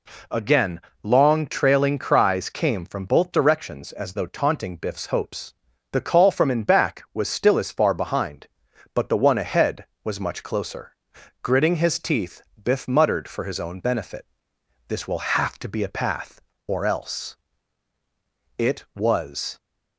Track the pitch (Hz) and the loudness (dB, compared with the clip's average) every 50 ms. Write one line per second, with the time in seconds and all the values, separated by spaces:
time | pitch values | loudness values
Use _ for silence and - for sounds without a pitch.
0 | _ - - - - _ - 117 107 107 143 135 107 92 85 85 - _ _ _ | _ -20 -20 -20 -12 _ -6 -6 2 2 2 2 2 0 -4 -10 -12 _ _ _
1 | - 101 120 131 143 151 156 156 156 - - - - 135 139 139 139 139 143 135 | 0 4 4 6 6 6 4 2 0 -4 -4 0 2 4 4 4 2 0 0 -4
2 | - - 151 127 110 98 95 95 - - - - - 151 113 95 90 - - 98 | 0 2 4 4 4 4 0 -2 -4 -8 -6 -2 -2 -2 -2 -2 -6 -8 -8 -8
3 | 95 92 123 156 175 180 - 160 131 147 156 - - - 76 69 71 - - - | -2 2 2 2 2 2 0 2 2 2 2 0 -4 -14 -12 -12 -14 -14 -8 -8
4 | 101 90 90 104 92 85 - - 139 147 160 - 110 92 87 80 - 90 85 - | -8 -6 -4 -6 -6 -6 -4 -2 -2 -2 -2 -2 -6 -8 -8 -6 -6 -6 -6 -8
5 | - - - 110 - _ - - - - _ _ _ _ _ _ _ _ - 131 | -6 -2 -2 -2 -2 _ -10 -16 -16 -16 _ _ _ _ _ _ _ _ -6 -4
6 | - - - 170 180 202 - - 165 139 127 117 104 - 190 185 113 85 - - | -2 4 4 6 6 6 4 2 2 2 2 0 2 4 4 4 4 0 -4 -12
7 | - _ _ 107 104 - - - - 208 190 120 98 - - - 107 101 92 85 | -20 _ _ -4 -4 -4 -4 2 2 4 4 4 0 -4 0 2 2 2 2 0
8 | 92 - 135 139 107 80 73 69 - _ _ _ _ _ _ _ - _ _ 120 | -2 -2 -2 -2 -2 -4 -8 -16 -20 _ _ _ _ _ _ _ -20 _ _ -2
9 | 107 - 117 104 120 143 127 107 90 - - 170 147 92 82 - - _ _ _ | 0 0 0 4 4 4 4 4 -2 0 2 2 2 2 0 -6 -16 _ _ _
10 | _ 110 101 101 98 87 87 - - - 113 104 90 - - - - - _ _ | _ -8 -6 -4 -4 -6 -6 -6 -10 -6 -6 -4 -4 -6 -10 -14 -14 -16 _ _
11 | _ _ _ - - - _ _ - 120 127 135 143 165 175 151 170 170 - - | _ _ _ -20 -20 -20 _ _ -2 2 2 4 4 2 2 2 0 0 0 -2
12 | - - 156 113 95 85 - - _ _ _ - 101 120 131 127 - - 127 147 | -2 -2 -2 -2 -2 -4 -10 -20 _ _ _ -6 _ -2 -2 -2 -2 0 2 4
13 | 156 123 95 80 - - - - 90 98 90 95 87 85 90 92 - 123 127 117 | 4 4 2 -4 -6 -8 -8 -8 -6 -6 -6 -6 -6 -8 -8 -4 -4 -2 -2 -2
14 | 101 - - - - _ _ _ _ _ _ _ _ _ _ _ _ _ 110 98 | -6 -8 -12 -14 -14 _ _ _ _ _ _ _ _ _ _ _ _ _ -6 -6
15 | - - 90 82 - - - - 143 123 - - - 107 92 110 101 98 - - | -4 -6 -6 -4 -4 -2 -2 -2 -2 -4 -6 -10 -10 -6 -4 -4 -4 -4 -4 -4
16 | 127 110 85 - - - - - _ _ _ _ _ - 98 90 95 107 98 - | -4 -2 -4 -4 -8 -16 -20 -20 _ _ _ _ _ -6 -4 -2 0 -2 -2 -2
17 | - - - - - - - _ _ _ _ _ _ _ _ _ _ _ _ _ | -4 -10 -12 -12 -12 -14 -16 _ _ _ _ _ _ _ _ _ _ _ _ _
18 | _ _ _ _ _ _ _ _ _ _ _ - 117 123 143 - - _ _ 101 | _ _ _ _ _ _ _ _ _ _ _ -2 -2 0 -2 -4 -10 _ _ -2
19 | 104 117 110 90 80 71 71 - - - - _ _ _ _ _ _ _ _ | 0 2 2 0 -2 -6 -10 -10 -10 -10 -12 _ _ _ _ _ _ _ _